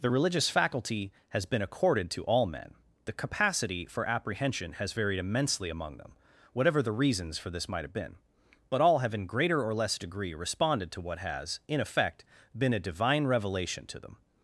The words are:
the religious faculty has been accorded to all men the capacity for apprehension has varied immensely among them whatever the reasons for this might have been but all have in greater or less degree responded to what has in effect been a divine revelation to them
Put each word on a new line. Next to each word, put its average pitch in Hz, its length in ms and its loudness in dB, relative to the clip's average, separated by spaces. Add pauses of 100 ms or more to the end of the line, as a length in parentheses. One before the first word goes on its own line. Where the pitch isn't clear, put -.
the 123 80 2
religious 151 420 4
faculty 117 640 0 (180)
has 104 140 0
been 110 180 0
accorded 104 500 2
to 92 120 -6
all 117 220 4
men 76 280 -8 (300)
the - 80 -6
capacity 113 720 0
for - 220 -4
apprehension 113 720 -2
has 101 140 -2
varied 101 260 0
immensely 104 480 0
among 80 300 -6
them - 160 -18 (400)
whatever 147 280 4
the 110 120 0
reasons 101 440 2
for - 120 -8
this 85 180 -6
might 85 160 -4
have - 80 -10
been 71 240 -6 (540)
but 131 100 2
all 160 200 8
have 120 140 0
in 101 120 -2
greater 143 360 2
or 110 120 0
less 107 240 0
degree 92 360 -6
responded 92 580 0
to 92 100 -8
what 87 180 -6
has 76 480 -6
in 143 140 0
effect - 420 0 (340)
been 127 140 2
a 107 80 2
divine 117 460 2
revelation 101 600 0
to - 120 -12
them - 160 -16 (280)